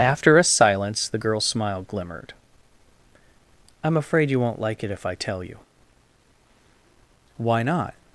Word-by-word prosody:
After 145 +5 +6
a - - +6
silence 100 - +3
the 110 - -4
girl's 110 -1 -1
smile 105 -5 -2
glimmered. 90 -4 -11 1.5
"I'm 155 +1 +1
afraid 155 0 +1
you 130 -1 0
won't 120 -2 -3
like 110 0 -5
it 110 - -6
if 95 - -8
I 90 - -5
tell 90 +1 -7
you." 90 - -15 1.8
"Why 115 0 0
not?" 165 +6 -2
110 Hz, 140 wpm, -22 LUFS, 100-135 Hz, 1.8 s, After